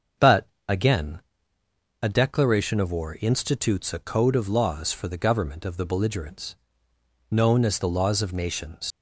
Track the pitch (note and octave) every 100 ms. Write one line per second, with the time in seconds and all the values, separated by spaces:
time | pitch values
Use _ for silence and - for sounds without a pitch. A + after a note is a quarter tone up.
0 | _ _ C3+ G2 - _ - G2 B2 A2+
1 | D2+ E2 _ _ _ _ _ _ _ _
2 | A2 A2 C3+ - C3 G#2 - G#2+ F#2 E2+
3 | D#2+ D#2+ A2 B2+ - C#3+ - F#2+ - -
4 | - A2 B2 B2+ G2 A2 G#2 D#2 D#2+ -
5 | F2+ E2+ A2 A#2 D#2+ D#2 F#2+ F2 F2 F#2
6 | G#2+ G2+ D2+ F#2+ - - _ _ _ _
7 | _ _ _ A2 A2+ A#2+ A2+ - F2+ F2
8 | G2 G#2+ G2+ F2+ F2 - D#2+ D#2+ - _